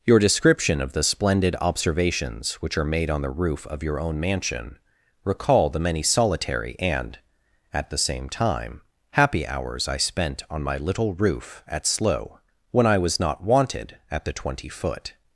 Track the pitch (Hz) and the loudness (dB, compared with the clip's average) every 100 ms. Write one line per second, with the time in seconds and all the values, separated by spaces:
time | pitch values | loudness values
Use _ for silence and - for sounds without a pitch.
0 | - 113 101 - 160 156 - 76 65 76 | 6 6 6 4 4 4 0 0 -2 -2
1 | 76 - 101 98 92 - 87 85 90 80 | -2 2 2 4 2 2 -2 0 0 2
2 | 87 - 65 55 - - 82 - 76 80 | 0 0 -6 -6 -8 -6 -4 -2 0 0
3 | 78 76 69 69 87 71 - 76 78 71 | 0 -2 -2 -2 -2 -2 -6 -6 -4 -4
4 | 82 76 82 98 - 62 58 - _ _ | -2 -2 -2 -2 -4 -6 -10 -16 _ _
5 | _ _ 98 95 - 127 76 78 85 80 | _ _ -4 -2 4 4 4 0 -2 0
6 | 78 - 113 80 - 64 58 - 90 69 | 2 2 2 0 -2 -4 -6 -4 -2 -2
7 | 58 - _ _ _ _ _ 73 76 76 | -4 -14 _ _ _ _ _ -6 -4 -2
8 | - 65 65 - 113 64 57 - _ _ | -2 -4 -8 -2 0 0 -6 -14 _ _
9 | _ - 143 85 69 69 62 62 - 67 | _ 2 2 2 -4 -6 -6 -6 -4 -2
10 | - - 82 67 - 78 69 69 78 95 | -2 -2 -4 -4 -8 -6 -4 -2 -2 0
11 | 110 87 104 64 - - - 78 - - | -2 2 2 2 -8 -20 -10 -4 -2 0
12 | 107 64 - - _ _ _ 123 113 101 | 0 0 -4 -18 _ _ _ 2 4 4
13 | 87 - 85 - 92 131 131 - 55 - | 2 0 -2 -2 2 2 2 -4 -12 -18
14 | _ 73 - - - 65 - - 85 - | _ -6 -6 -6 -8 -8 -12 -6 -4 -4
15 | - _ _ | -12 _ _